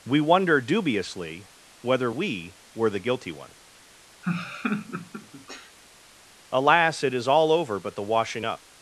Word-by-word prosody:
We 140 +6 +3
wonder 165 -1 +5
dubiously 95 - -3 0.3
whether 125 0 0
we 95 -5 -5 0.2
were 110 -1 +1
the 100 - -4
guilty 125 -4 -4
one. 70 -3 -17 3.0
Alas, 160 +5 +5
it 130 - +1
is 125 0 -3
all 155 +3 +5
over 155 - +1
but - - -10
the 105 - -6
washing 115 +2 -1
up. - - -5
125 Hz, 125 wpm, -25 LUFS, 100-155 Hz, 3.0 s, wonder